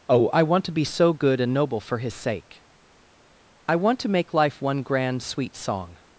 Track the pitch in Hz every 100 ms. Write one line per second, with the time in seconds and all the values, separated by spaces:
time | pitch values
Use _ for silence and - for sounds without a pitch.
0 | - 156 - 160 160 180 185 160 143 -
1 | 170 156 139 131 123 131 147 113 - 117
2 | 120 - 123 101 _ - _ _ _ _
3 | _ _ _ _ _ _ - 170 202 254
4 | 214 185 170 160 147 - 135 139 123 135
5 | 127 127 - - 131 - - 101 87 85
6 | _